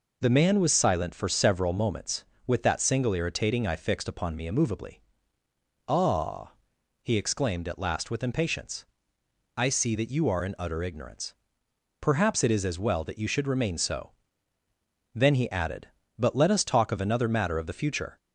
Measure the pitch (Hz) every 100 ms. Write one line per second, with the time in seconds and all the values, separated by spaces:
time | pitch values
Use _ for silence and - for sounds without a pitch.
0 | _ _ 123 131 170 208 170 - 113 87
1 | 87 - 95 - 113 92 90 92 110 76
2 | - - _ _ - 120 120 87 - 135
3 | 123 92 85 - 107 120 107 80 - 95
4 | - - 87 78 82 113 151 98 52 -
5 | _ _ _ _ _ _ _ _ - 151
6 | 185 90 76 50 - _ _ _ _ _
7 | - 110 - - 135 87 85 - 90 80
8 | - 113 123 123 165 - - - - _
9 | _ _ _ _ _ - 127 - 120 104
10 | 113 143 143 90 92 - 87 80 90 76
11 | 62 55 - _ _ _ _ _ _ _
12 | - 139 214 - 123 107 95 85 110 82
13 | 80 - 107 - 139 131 113 82 - 71
14 | - _ _ _ _ _ _ _ _ _
15 | _ 110 135 135 120 92 80 53 - _
16 | _ - 117 127 165 208 - 123 107 -
17 | 98 117 117 113 90 80 80 - 151 -
18 | - - _